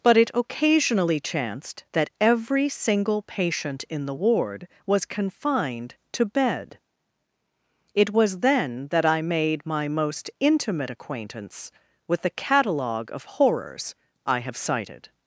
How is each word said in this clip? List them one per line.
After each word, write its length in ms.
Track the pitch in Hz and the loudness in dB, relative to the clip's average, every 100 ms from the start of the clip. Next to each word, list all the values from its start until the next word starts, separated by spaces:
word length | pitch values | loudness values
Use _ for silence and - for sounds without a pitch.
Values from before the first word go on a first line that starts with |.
But 140 | 240 226 | 6 6
it 140 | 233 | 4
occasionally 840 | 247 233 - 302 311 - 220 170 156 | 0 -4 0 2 4 2 2 2 0
chanced 640 | - 160 117 110 - - _ | -2 -4 -4 -6 -10 -16 _
that 180 | 165 151 _ | -2 -2 _
every 500 | 214 233 226 269 277 | 2 4 0 0 0
single 520 | - - 208 202 214 | -2 0 0 0 -2
patient 640 | - - 175 - 151 135 - | -4 -4 -2 -2 -6 -8 -6
in 160 | 151 | -6
the 100 | 139 | -4
ward 540 | 139 202 220 110 98 - _ - | 0 2 2 0 -6 -14 _ 0
was 200 | 196 - | 0 0
confined 920 | - 196 _ 294 269 143 120 120 - _ | -4 -4 _ -2 0 -2 -4 -10 -14 _
to 140 | - 214 | -2 -2
bed. 520 | 277 254 135 90 - _ _ _ _ _ _ _ _ _ _ _ | 2 0 -2 -8 -18 _ _ _ _ _ _ _ _ _ _ _
It 180 | - 208 | 2 4
was 280 | 214 214 185 | 4 2 2
then 480 | 247 277 143 120 139 | 2 2 0 -6 -2
that 180 | 170 160 | 2 4
I 160 | 160 | 2
made 440 | 165 165 156 156 160 | 0 0 0 -2 -2
my 220 | 156 147 | -4 -2
most 420 | 156 151 147 - _ | -2 -2 -4 -12 _
intimate 520 | 285 311 - 165 127 | 2 2 0 -4 -4
acquaintance 800 | 120 - 131 107 117 101 - - _ _ _ - | -8 -8 -8 -8 -10 -12 -14 -18 _ _ _ -4
with 160 | 170 | -2
the 80 | 175 | -2
catalogue 800 | - - 277 240 151 127 113 113 | -6 2 2 2 -2 -2 -4 -6
of 120 | 131 | -10
horrors 720 | - - 269 143 76 67 - - _ _ | -12 2 2 2 -6 -12 -14 -16 _ _
I 160 | - 123 | -2 -2
have 180 | 123 - | -2 -8
cited. 520 | - 127 98 60 - _ | -2 -2 -4 -14 -20 _